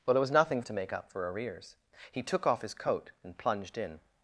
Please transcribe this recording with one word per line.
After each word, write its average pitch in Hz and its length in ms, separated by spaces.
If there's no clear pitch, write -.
Well, 127 80
there 131 80
was 135 100
nothing 151 340
to 110 80
make 95 180
up 92 200
for 90 200
arrears. 101 460
He 131 100
took - 240
off 123 160
his 107 120
coat - 380
and 90 140
plunged 104 400
in. 82 220